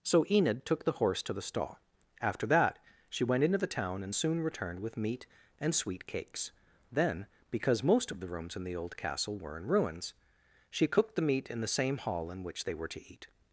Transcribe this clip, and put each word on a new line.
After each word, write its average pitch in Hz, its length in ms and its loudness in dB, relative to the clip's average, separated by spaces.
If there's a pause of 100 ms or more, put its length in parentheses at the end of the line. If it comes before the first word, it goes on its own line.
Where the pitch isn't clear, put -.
So 165 280 6
Enid 147 340 4
took - 180 0
the 160 100 2
horse 98 300 2
to - 100 -4
the 98 100 -6
stall. - 360 -4 (420)
After 110 260 0
that, 143 320 4 (300)
she - 140 -2
went 127 200 4
into 185 160 4
the 196 80 0
town 95 360 -2
and 98 120 -6
soon 160 300 0
returned 90 360 -4
with 110 180 -6
meat 113 300 -2 (320)
and 160 160 0
sweet - 320 -4
cakes. - 440 -8 (400)
Then, 120 360 0 (240)
because 117 320 2
most 214 280 4
of 87 100 -8
the 90 80 -6
rooms 85 260 -6
in 95 80 -6
the 90 140 -4
old 85 180 -6
castle 87 420 -4
were 80 200 -8
in 87 100 -8
ruins, 113 460 0 (580)
she - 160 4
cooked - 280 2
the - 60 0
meat 135 300 0
in 117 100 -2
the 113 60 0
same 135 300 0
hall 85 340 -2
in 92 120 -8
which 87 220 -6
they 90 100 -2
were 80 120 -4
to - 160 -10
eat. - 240 -18 (260)